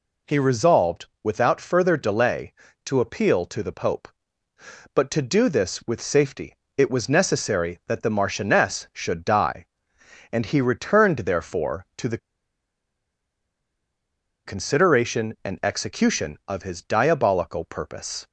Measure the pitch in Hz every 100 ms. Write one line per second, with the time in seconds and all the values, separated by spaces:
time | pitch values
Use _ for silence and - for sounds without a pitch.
0 | _ _ - 147 135 113 165 151 87 82
1 | - _ 107 104 123 165 - 180 185 156
2 | 107 104 120 73 65 _ - _ - 135
3 | 113 - 208 104 85 - 95 - 113 -
4 | - _ _ _ _ _ - - - -
5 | 131 160 123 196 247 131 92 - - 113
6 | - 143 143 - 76 _ _ - 139 127
7 | 107 151 190 151 - 98 85 87 - 117
8 | 117 104 98 - 101 185 104 - - -
9 | - 85 85 107 80 - _ _ _ _
10 | _ - - 117 117 147 123 117 - 208
11 | 208 135 95 87 - 92 69 76 - -
12 | 127 110 _ _ _ _ _ _ _ _
13 | _ _ _ _ _ _ _ _ _ _
14 | _ _ _ _ - 98 - 139 185 127
15 | 120 120 110 - 101 92 101 - 107 -
16 | 233 - 78 71 - 98 98 85 _ 110
17 | 139 160 113 92 82 85 85 - 76 -
18 | - - -